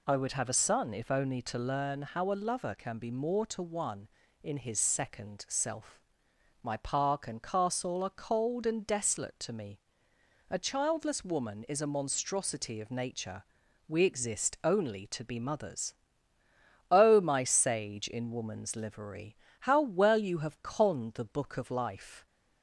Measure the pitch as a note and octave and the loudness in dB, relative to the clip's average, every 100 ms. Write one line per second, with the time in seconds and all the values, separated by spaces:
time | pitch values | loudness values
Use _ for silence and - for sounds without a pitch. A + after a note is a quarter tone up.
0 | - C#3 C3 C3+ A#2+ B2+ - A3+ D#3 G#2 | 2 2 2 -2 0 2 4 2 0 -6
1 | - C3+ C3+ B2+ - A#2+ B2 C3+ C#3 C#3 | 0 0 0 -2 -4 -4 -2 -2 -2 -6
2 | C#3+ E3+ F#3+ G3+ G#3+ B3 B2 G2 B2 A2+ | -6 -2 0 0 -2 -2 -4 -6 -6 -6
3 | A#2 B2+ D3 G3+ A3 - F3 E3 C#3+ G2+ | -6 -4 0 0 -2 -6 -6 -4 -4 -6
4 | G2 _ _ _ F3 D3 A#2 G#2 - - | -14 _ _ _ -6 -6 -4 0 0 0
5 | - - G#2 G2+ - - A#2 G#2+ - - | -4 -8 -14 -14 -6 -4 -2 -6 -14 -20
6 | _ _ _ _ _ _ A#2+ A2 - C#3+ | _ _ _ _ _ _ -4 -4 0 2
7 | C#3+ D3 - A2+ - F#3+ F3+ - F3+ F3+ | 2 0 -4 -10 -2 0 2 0 -2 -2
8 | F#3+ - - A3 A3+ B3 A3+ A3+ G3+ G#3 | -4 -6 0 2 2 0 -2 -2 -2 0
9 | - - C3+ _ - A2+ G#2 G2 _ _ | 0 -2 -4 _ -10 -8 -10 -14 _ _
10 | _ _ _ _ _ F#3 - C#4 D4 D#4+ | _ _ _ _ _ -4 -2 0 2 2
11 | D4+ C#4+ F#3 D#3+ A#2 G2+ A2+ C#3+ D3 C#3+ | 0 -4 -2 -2 -2 -8 -6 -4 -2 -2
12 | C#3 - - G3 - C#3+ - A2 G#2+ B2 | -2 -2 -2 -2 -2 -6 -6 -8 -6 -4
13 | B2+ - G2+ F#2+ - _ _ _ - D#3 | -4 -6 -10 -10 -16 _ _ _ -2 4
14 | F#3 B2 A#2+ G#2+ - - D#3+ G#3 C#3+ F#2+ | 4 2 -4 0 -2 0 2 2 0 -6
15 | G#2 - A2+ A#2+ B2 D3+ G2+ - - - | -8 -10 -6 -4 -4 -4 -6 -6 -8 -8
16 | _ _ _ _ _ _ _ _ _ F#3 | _ _ _ _ _ _ _ _ _ 10
17 | A3 G#3+ E3+ C3+ C3 - C3+ A2+ G#2 G#2 | 10 10 6 2 4 4 4 2 -4 -6
18 | - A#2+ A#2 A#2 A2 G#2+ G#2 A2+ A2 - | -6 -4 -4 -4 -4 -6 -6 -6 -6 -8
19 | G#2 F#2+ G2+ - - _ - D4 C#4+ F3 | -10 -10 -12 -16 -20 _ 2 4 4 4
20 | G#3 A3 G3+ E3+ D3+ - - - G#3 D3 | 6 6 2 -2 -4 -6 -10 4 4 4
21 | A2+ - A2+ D3 C3+ - B2 B2 A#2 G2 | -4 -6 -4 -4 -4 -6 -4 -2 -2 -6
22 | - - _ _ _ _ | -16 -20 _ _ _ _